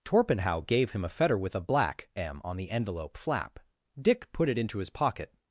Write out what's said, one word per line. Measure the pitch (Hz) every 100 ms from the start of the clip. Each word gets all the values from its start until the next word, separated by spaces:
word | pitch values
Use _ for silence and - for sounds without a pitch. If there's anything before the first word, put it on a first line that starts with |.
Torpenhow | - 220 240 113 90 82
gave | 76 117 131
him | 107
a | 87
fetter | - 165 107
with | 95
a | 98
black | 85 139 95 - -
M. | - 82 71
on | 87 90
the | 90
envelope | 117 104 85 78 -
flap. | - 127 - - _ _ _ -
Dick | 180 240 -
put | - 160
it | 120
into | 113 101
his | 92
pocket. | - 139 - - _ _